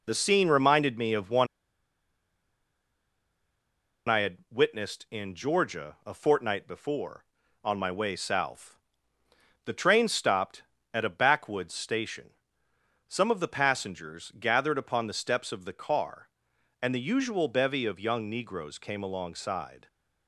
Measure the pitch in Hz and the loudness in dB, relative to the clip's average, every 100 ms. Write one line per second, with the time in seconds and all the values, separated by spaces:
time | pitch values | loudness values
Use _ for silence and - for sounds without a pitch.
0 | - 113 - 202 180 139 139 151 143 113 | -4 -2 4 4 6 6 8 6 4 -2
1 | 113 107 95 123 127 _ _ _ _ _ | 0 0 2 2 2 _ _ _ _ _
2 | _ _ _ _ _ _ _ _ _ _ | _ _ _ _ _ _ _ _ _ _
3 | _ _ _ _ _ _ _ _ _ _ | _ _ _ _ _ _ _ _ _ _
4 | - 110 101 90 _ 113 151 107 101 - | 0 2 0 -4 _ 0 0 0 -8 -10
5 | - 113 101 87 127 175 123 85 73 - | -12 -10 -10 -6 -2 0 -2 -6 -12 -14
6 | 104 95 151 147 117 98 - 87 - 147 | -16 -2 2 4 2 -4 -6 -10 -6 -4
7 | 87 - _ _ _ _ 107 101 92 90 | -6 -12 _ _ _ _ -4 -2 -2 -2
8 | 107 87 - 95 76 62 - _ _ _ | -4 -4 -2 0 -2 -8 -20 _ _ _
9 | _ _ _ _ _ _ - - 175 220 | _ _ _ _ _ _ -10 0 4 6
10 | 226 - 120 95 95 - _ _ _ 117 | 4 2 2 2 0 -8 _ _ _ -4
11 | 107 87 127 147 - 101 87 - - 113 | -4 2 4 4 0 -6 -6 -10 -4 -4
12 | 107 - 58 _ _ _ _ _ _ _ | -4 -10 -16 _ _ _ _ _ _ _
13 | _ - 208 208 170 - 139 131 104 87 | _ 0 0 2 -2 2 2 2 -4 -10
14 | 80 82 - 113 113 120 143 139 - 120 | -14 -14 -18 -6 2 2 2 -4 -2 -2
15 | 113 - - 123 - 107 92 - - 147 | -2 -6 -2 -4 -4 -10 -10 -12 -2 -2
16 | 78 - - _ _ _ _ _ 127 127 | -2 -10 -20 _ _ _ _ _ -4 -2
17 | 135 262 254 202 147 123 135 139 113 90 | -2 -2 -2 -2 0 2 0 0 -4 -2
18 | 107 120 107 117 107 92 73 - - 104 | -4 -2 -4 -6 -6 -10 -10 -12 -10 -8
19 | 98 95 87 80 - 95 65 64 _ _ | -6 -6 -8 -8 -6 -6 -6 -16 _ _
20 | _ _ | _ _